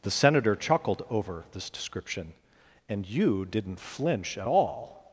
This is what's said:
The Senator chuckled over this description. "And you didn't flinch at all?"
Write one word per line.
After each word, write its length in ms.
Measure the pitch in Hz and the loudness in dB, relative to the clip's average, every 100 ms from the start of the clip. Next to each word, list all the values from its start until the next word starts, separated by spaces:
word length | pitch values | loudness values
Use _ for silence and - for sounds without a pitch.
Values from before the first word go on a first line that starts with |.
The 80 | 101 | -2
Senator 440 | - 143 151 110 | 6 6 6 4
chuckled 500 | 101 - 160 - 95 - | 0 2 2 2 -4 -2
over 360 | 110 92 85 - | -4 -4 -10 -12
this 180 | 92 - | -12 -12
description. 640 | - - 90 - - 80 - _ _ _ _ - | -10 -10 -10 -8 -10 -10 -16 _ _ _ _ -6
"And 180 | 101 95 | -6 -2
you 380 | 123 202 98 | 2 2 2
didn't 340 | 92 107 95 90 | 0 -2 -2 -10
flinch 580 | - - 151 120 90 - | -10 -2 0 0 -4 -6
at 120 | 101 | 2
all?" 580 | 180 151 123 - - - | 2 2 -4 -12 -16 -20